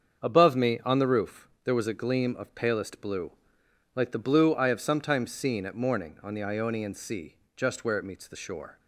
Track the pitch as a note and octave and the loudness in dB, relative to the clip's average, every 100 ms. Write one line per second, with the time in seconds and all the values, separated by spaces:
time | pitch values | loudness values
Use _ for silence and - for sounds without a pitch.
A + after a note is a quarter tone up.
0 | _ _ A#2+ C3 E3+ B2+ A#2+ A#2 B2 C3+ | _ _ 2 6 6 6 2 0 0 2
1 | C3 B2 F2+ - - _ - B2 A2 G2+ | 4 2 0 -8 -20 _ -2 0 0 -4
2 | A#2 B2+ B2 G2 G2+ - A#2 A2 G2 - | -2 0 0 -4 -10 -2 0 0 -4 -8
3 | G#2 G2 E2 _ _ _ _ _ _ - | -6 -4 -6 _ _ _ _ _ _ -4
4 | A#2+ A#2 B2+ D3+ D#3+ D3+ C3 A#2 - D3+ | -2 -2 4 6 6 4 0 0 0 -2
5 | D3 C#3 A#2 - C#3 A2 F#2+ G#2+ B2+ A2+ | 0 0 -2 -4 -2 -2 -4 -4 -2 -2
6 | D#2+ E2+ G2+ G#2 G2+ G#2+ A2+ A2+ G#2 F#2 | -4 -12 -8 -6 -4 -2 -2 -2 -6 -8
7 | - G#2+ D2+ _ _ - C3 - A#2+ G#2 | -8 -8 -10 _ _ -4 -4 -2 -2 -2
8 | F#2+ F#2 - - - E2+ C2 - | -4 -12 -16 -14 -8 -8 -10 -18